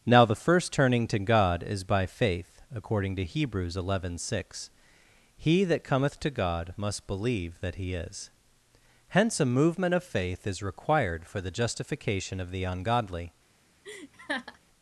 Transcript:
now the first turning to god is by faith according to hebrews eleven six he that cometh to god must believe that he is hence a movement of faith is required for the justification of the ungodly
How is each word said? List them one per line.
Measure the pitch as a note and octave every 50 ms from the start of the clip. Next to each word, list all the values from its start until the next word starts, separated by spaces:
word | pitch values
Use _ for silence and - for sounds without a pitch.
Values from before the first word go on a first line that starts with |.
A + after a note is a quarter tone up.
| _
now | A#2 A#2+ B2 A#2+
the | G#2+ A2
first | - - - E3+ F3+ - - -
turning | - C#3 B2+ B2 A#2+ A#2
to | A2 - G#2+
god | G2 F#2+ A2+ A2 G2 F2+ F2 E2+
is | - - G#2 F#2+ F#2
by | F#2 G#2 G2 F#2+
faith | F2+ - - B2+ G#2 F2 F2+ - - - - - _ C#3
according | G#2+ - - A2+ G#2 F#2+ F#2+ F#2+
to | F#2+ F#2+
hebrews | E2 - D#3 D#3 B2 G#2 F#2+ F2+ F2 E2+
eleven | G2 F2 F#2+ G2 F#2 F2 F2+ F2
six | E2+ - - A#2 F#2 - _ - - - - _ _ _ _ _ _ _ _ _ _ _ _ _
he | - - D3+ E3 F#3 G3
that | E3+ D#3 B2 -
cometh | - D3 C3 C#3 C#3+ - -
to | - D#3
god | C3+ A#2+ F#2+ F2 E2+ E2+ E2+ F2+ F2
must | - G#2 G#2 G2 - _
believe | - G#2 F#2+ G#2 B2+ B2 G2 F2 E2+ E2 -
that | - F2+ D#2+
he | - F#2+ F2+ F2+
is | F2 E2 E2+ G2 - - - _ _ _ _ _ _ _ _ _ _ _ _ _ _ _ _
hence | - F3 A3 A#3 - -
a | D3+
movement | B2 A#2+ C3 D3+ E3+ E3 - F#3 F3 F3+
of | F3+
faith | E3+ - - G#2+ F2+ F2+ F2+ - -
is | G#2+ F#2+ -
required | G#2 G2 - - - - D#3 D#3 A#2+ F2+ E2+ D#2+ E2+
for | - - G#2
the | F2 F#2
justification | F2 - A#2+ A2+ - - C3+ - D#3 - - B2+ G#2 F#2+ - - - F#2+
of | F#2 F2
the | F#2 F#2+ F#2
ungodly | F2+ F2+ F#2 F2+ A2 A#2 B2 A2+ F#2+ F2+ E2+ E2+ F2 _ _ _ _ _ _ _ _ _ _ _ G4 A4+ G4 D#4+ - _ - - - C#4+ B3+ B3+ - - _ _ _ _ _